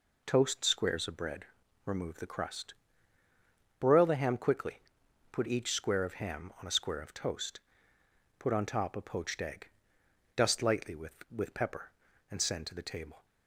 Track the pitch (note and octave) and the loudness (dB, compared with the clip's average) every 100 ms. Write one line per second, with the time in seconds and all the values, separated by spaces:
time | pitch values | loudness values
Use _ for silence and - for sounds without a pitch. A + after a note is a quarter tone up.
0 | _ _ - C3 C3 - - - G2 F2 | _ _ 4 6 6 2 0 2 2 0
1 | - D#2+ E2 C#2+ - _ _ _ - F#2+ | -4 -4 -6 -6 -12 _ _ _ -4 -2
2 | E2+ D#2 F#2 - D#2 - - - _ _ | -4 -6 -8 -4 -4 -6 -12 -18 _ _
3 | _ _ _ _ _ _ _ _ B2+ D3+ | _ _ _ _ _ _ _ _ 6 8
4 | E3+ C#3+ C3+ A#2+ - C3 - - _ _ | 8 4 2 2 2 0 -2 -10 _ _
5 | _ _ _ - A#2 A#2+ - - - G2 | _ _ _ -4 0 0 0 -2 2 2
6 | F#2 - G2 D#2 F2+ - F2+ - - D2+ | 0 -2 -6 -6 -10 -12 -2 -2 0 -6
7 | D2+ - C3 - - - _ _ _ _ | -6 -4 -4 -2 -8 -10 _ _ _ _
8 | _ _ _ _ - A2 G2+ A#2 F#2 - | _ _ _ _ 0 2 2 -2 -2 -4
9 | - F#2+ E2 - D#2+ D2 - _ _ _ | -6 -4 -4 -6 -6 -8 -16 _ _ _
10 | _ _ _ - A2+ - A#2 A2 - D#2 | _ _ _ 2 2 4 4 2 0 -10
11 | D#2+ - - A2+ G2 - A#2 - - _ | -12 -14 -12 -4 -4 -2 -4 -4 -14 _
12 | _ _ _ G2 - E2+ D#2 F2+ - F2+ | _ _ _ -4 -2 -2 -6 -10 -8 -8
13 | D#2 - _ _ | -10 -16 _ _